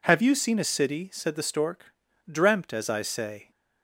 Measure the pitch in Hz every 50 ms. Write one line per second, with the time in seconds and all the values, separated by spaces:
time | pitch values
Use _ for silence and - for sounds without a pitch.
0 | - - 170 165 220 262 285 269 - 233 226 208 165 - - - 147 131 143 156
1 | 185 190 - - - 170 156 156 147 - - 156 151 160 180 _ - - _ _
2 | _ _ _ _ _ - 147 147 175 202 220 190 - - - 110 107 - 110 104
3 | 104 - - - 110 104 107 101 - _ _ _ _ _ _ _